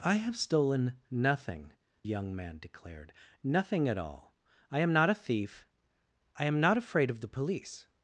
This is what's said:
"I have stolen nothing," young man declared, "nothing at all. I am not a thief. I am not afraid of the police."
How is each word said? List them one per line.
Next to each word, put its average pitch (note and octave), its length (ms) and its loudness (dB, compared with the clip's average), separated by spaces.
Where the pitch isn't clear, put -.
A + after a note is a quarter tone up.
"I F#3 120 2
have A3+ 200 -2
stolen C3+ 600 2
nothing," B2 600 0
young G2 340 -4
man F2 220 -8
declared, D#2 560 -16
"nothing D#3+ 460 0
at G#2+ 100 0
all. D2+ 380 -10
I C#3 100 -2
am E3+ 120 2
not D#3+ 180 4
a G#3 60 2
thief. G#2 500 -4
I - 80 -4
am D3 160 0
not F3+ 180 4
afraid D#3+ 320 0
of A2+ 120 -6
the A2+ 80 -8
police." - 580 -6